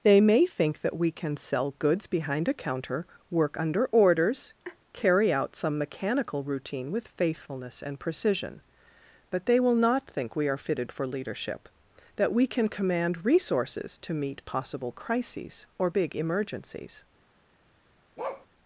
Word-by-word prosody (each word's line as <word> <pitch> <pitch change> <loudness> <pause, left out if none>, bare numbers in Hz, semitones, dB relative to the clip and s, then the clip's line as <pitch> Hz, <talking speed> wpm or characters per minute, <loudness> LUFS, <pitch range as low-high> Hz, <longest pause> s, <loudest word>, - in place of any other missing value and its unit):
They 200 -2 +10
may 215 - +7
think 160 - 0
that - - -1
we 170 0 +2
can 155 -2 -5
sell 135 0 -2
goods 160 +7 +1
behind 160 -2 -1
a 275 - +2
counter, 130 - -4 0.2
work 160 -4 +1
under 160 +10 +1
orders, 210 - +5 0.4
carry 200 0 +4
out 135 - -1
some 150 -2 -1
mechanical 190 - -2
routine 135 -1 -5
with 225 +3 -3
faithfulness 140 -7 -4
and 140 -1 -7
precision, 190 +4 -1 0.7
but 185 -1 -3
they 245 +1 +6
will 250 -1 +4
not 235 +4 +3
think 125 -6 -5
we 150 -1 0
are 135 0 0
fitted 125 -5 -3
for 135 - -4
leadership, 130 0 -6 0.5
that - - +2
we 250 +5 +4
can 235 -3 +1
command 175 -4 -1
resources 330 - +2
to 170 - -6
meet 140 -2 -5
possible 130 -2 -5
crises 235 - -3
or 180 -1 +2
big 175 -2 0
emergencies. 175 +6 -4
170 Hz, 145 wpm, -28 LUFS, 145-215 Hz, 0.7 s, They